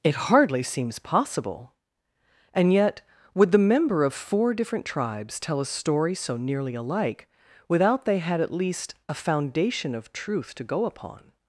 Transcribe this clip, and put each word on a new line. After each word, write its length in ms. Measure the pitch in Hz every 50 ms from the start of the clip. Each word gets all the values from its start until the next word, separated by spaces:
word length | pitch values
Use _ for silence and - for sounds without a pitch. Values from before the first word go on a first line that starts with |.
| -
"It 120 | 160 143
hardly 480 | - - - 226 277 294 180 135 127 127
seems 360 | - - 139 123 117 110 -
possible, 720 | _ - 156 196 285 - - - 113 101 85 78 123 - _ _ _ _ _ _ _ _ _ _ _ _ _ _ _ _ -
and 200 | 190 180 180 190
yet 280 | 196 202 208 - - _ _ _ _ _ _ _
would 180 | 185 208 180
the 60 | 175
member 460 | 202 196 202 226 285 339 285 196 156 143
of 100 | 139 -
four 400 | - - - 202 202 226 240 233
different 320 | 214 226 - 240 - -
tribes 540 | - - 151 123 113 107 104 104 110 - -
tell 200 | - - 156 139
a 60 | 139
story 500 | - - - - 165 147 151 156 170 185
so 220 | - - - 123
nearly 380 | 117 123 135 139 139 139 131 120
alike, 520 | 117 117 123 165 208 202 120 - - - _ _ _ _ _ - - _
without 380 | _ 170 170 185 208 247 269 _
they 120 | 220 202
had 220 | 185 160 170 175 165
at 120 | 160 -
least 420 | - 175 185 185 175 - - - - _ _
a 60 | - 147
foundation 800 | - - 180 156 151 147 139 123 156 180 240 - - - 147 120
of 180 | 113 113 -
truth 420 | - - - - 208 175 127 - -
to 80 | - 123
go 220 | 107 139 175 233
upon?" 460 | 185 - - - 87 - - - _ _ _ _